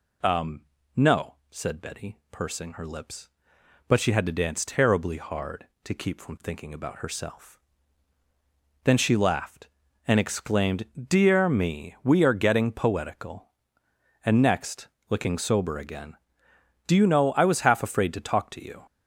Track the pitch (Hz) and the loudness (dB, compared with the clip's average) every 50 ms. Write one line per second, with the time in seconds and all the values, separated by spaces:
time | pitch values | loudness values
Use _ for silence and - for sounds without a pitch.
0 | _ _ _ _ - 95 90 85 82 80 76 71 _ _ _ _ _ _ _ 127 | _ _ _ _ 0 0 0 0 -2 -6 -10 -12 _ _ _ _ _ _ _ 2
1 | 139 151 131 78 73 - _ _ _ _ - - - - 76 82 - - - - | 4 4 4 2 0 -8 _ _ _ _ -18 -8 -6 -6 -6 -6 -12 -16 -14 -12
2 | - 101 - _ _ _ - - 87 80 - - 82 85 82 - 82 80 80 78 | -14 -16 -16 _ _ _ -10 -8 -8 -8 -8 -10 -12 -12 -12 -12 -12 -10 -10 -12
3 | 78 _ - - - _ _ _ _ _ _ _ _ _ _ _ _ _ 123 120 | -14 _ -18 -20 -20 _ _ _ _ _ _ _ _ _ _ _ _ _ 0 2
4 | - 123 104 107 92 87 82 87 85 82 78 - - - - - 135 120 101 85 | 2 0 0 0 0 -2 -2 -2 -2 -2 -4 -6 -8 -4 0 2 4 4 4 2
5 | 85 90 80 78 - - 82 76 69 71 - - - _ _ _ _ - - - | 0 -6 -8 -8 -10 -10 -8 -8 -8 -10 -12 -14 -16 _ _ _ _ -10 -10 -6
6 | - - - - - - 80 - - - 80 - - 78 76 76 76 73 - - | -6 -8 -8 -8 -12 -16 -16 -12 -10 -12 -10 -10 -12 -16 -12 -12 -12 -12 -10 -10
7 | - - - - 85 80 - _ - - - _ _ _ _ _ _ _ _ _ | -10 -10 -10 -10 -10 -12 -14 _ -20 -20 -20 _ _ _ _ _ _ _ _ _
8 | _ _ _ _ _ _ _ _ _ _ _ _ _ _ _ _ _ 139 127 123 | _ _ _ _ _ _ _ _ _ _ _ _ _ _ _ _ _ 2 2 2
9 | - - 123 104 101 95 82 71 - - _ _ - _ _ _ _ _ _ _ | 2 2 2 2 4 2 2 0 -6 -10 _ _ -20 _ _ _ _ _ _ _
10 | _ - 113 107 101 - - - _ - 107 101 98 95 95 92 110 _ _ 147 | _ 2 2 2 2 0 -6 -10 _ -2 0 0 2 0 -2 -4 -6 _ _ -16
11 | 123 - 180 190 196 190 190 190 190 180 147 104 90 85 76 73 78 87 - _ | -4 0 2 4 4 4 4 4 2 2 2 2 0 -2 -4 -6 -12 -16 -18 _
12 | _ 123 151 185 165 135 120 95 101 104 107 113 113 117 110 - - 117 101 85 | _ 2 4 6 6 4 2 4 2 4 4 4 2 0 -2 0 0 0 0 0
13 | 78 78 - _ - 82 85 - _ _ _ _ _ _ _ _ _ _ _ _ | -4 -8 -12 _ -14 -14 -14 -16 _ _ _ _ _ _ _ _ _ _ _ _
14 | _ _ _ _ _ 117 107 117 131 131 95 - - - - - - _ _ _ | _ _ _ _ _ 2 4 6 6 4 2 0 -2 -14 -14 -14 -18 _ _ _
15 | _ _ 110 98 - 95 87 85 - - 113 104 92 80 76 73 71 - 73 71 | _ _ -6 -2 -2 -4 -4 -4 0 0 0 0 0 -2 -6 -8 -10 -12 -14 -14
16 | 76 78 78 _ _ _ _ _ _ _ _ _ _ _ _ _ _ - 170 190 | -14 -16 -20 _ _ _ _ _ _ _ _ _ _ _ _ _ _ 2 4 4
17 | 214 190 160 147 143 139 - - 165 190 175 - - 135 117 - - - - - | 6 6 6 4 4 4 4 2 2 2 2 2 4 2 4 4 0 -2 0 0
18 | 98 87 - - - - - 104 - _ - - - - - - - _ _ _ | 0 0 -2 -6 -6 -2 -2 -2 -2 _ -16 -16 -14 -16 -16 -18 -20 _ _ _
19 | _ | _